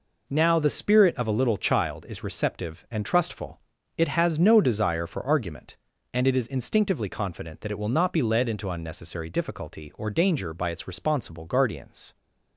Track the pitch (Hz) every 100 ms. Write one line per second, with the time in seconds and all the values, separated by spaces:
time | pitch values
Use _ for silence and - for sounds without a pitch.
0 | _ _ _ 143 165 170 147 - - 214
1 | 190 - 110 107 127 101 - 123 82 76
2 | - 104 98 - 143 - 85 80 _ 110
3 | 104 175 175 - 69 - _ _ _ -
4 | 160 135 175 151 185 226 143 104 95 82
5 | 82 - - 151 95 73 - - _ _
6 | _ 123 131 127 120 131 - 214 202 147
7 | 101 - 98 - 82 78 104 101 104 139
8 | 175 165 117 113 123 104 95 87 80 85
9 | 82 87 82 165 160 - 78 - 76 -
10 | 107 104 190 147 90 82 90 85 - -
11 | 156 147 - 78 82 127 127 76 55 -
12 | - _ _ _ _